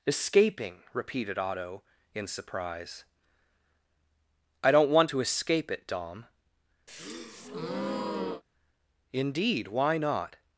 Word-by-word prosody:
"Escaping!" 145 - +3
repeated 120 -6 -4
Otto, 90 -1 -5 0.3
in - - -5
surprise. 85 -2 -8 1.6
"I 135 - +8
don't 150 0 +7
want 160 +1 +6
to 135 -3 -1
escape 160 +6 +1
it, - - -6
Dom." 90 +6 -8 2.9
"Indeed! 140 - 0
why 135 +10 +2
not?" 150 -2 -2
135 Hz, 85 wpm, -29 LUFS, 95-155 Hz, 2.9 s, I